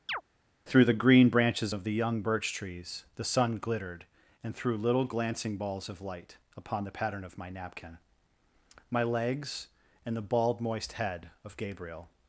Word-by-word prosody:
Through 130 -1 +9
the 120 -2 +3
green 125 0 +10
branches 120 -2 +2
of 105 -3 -6
the 110 - -2
young 115 -1 -1
birch 110 0 -1
trees 90 -3 -9
the - - -7
sun 120 -4 +2
glittered 95 -7 -6 0.4
and 115 +1 -8
threw 120 -3 -2
little 120 +4 +2
glancing 115 -3 -3
balls 100 -1 -6
of 100 - -13
light 90 -3 -11 0.2
upon 105 -2 -5
the 100 - -9
pattern 100 -2 -5
of 90 -2 -15
my 90 -2 -11
napkin, 90 -2 -12 0.9
my 120 -1 +1
legs, 120 +4 -3 0.4
and 115 -1 -3
the 115 - -5
bald 115 +2 0
moist 115 -2 -4
head 85 -3 -5 0.2
of 105 -1 -15
Gabriel. 85 -5 -10
110 Hz, 165 wpm, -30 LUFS, 95-115 Hz, 0.9 s, green